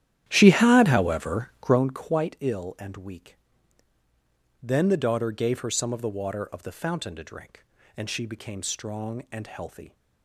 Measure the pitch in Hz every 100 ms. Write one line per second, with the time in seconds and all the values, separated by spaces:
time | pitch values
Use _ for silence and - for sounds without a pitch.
0 | _ _ _ - 202 - 233 247 208 120
1 | 85 78 80 98 120 _ - 127 131 131
2 | - 160 160 - 135 98 90 - 98 98
3 | 95 90 - _ _ _ _ _ _ _
4 | _ _ _ _ _ _ 120 131 190 185
5 | 127 117 113 104 117 123 120 - 120 120
6 | 120 101 98 104 101 - - - 165 170
7 | - 82 78 - - - _ _ _ -
8 | 107 - 113 110 - 98 - - 107 107
9 | 110 117 - 113 107 - - - - _
10 | _ _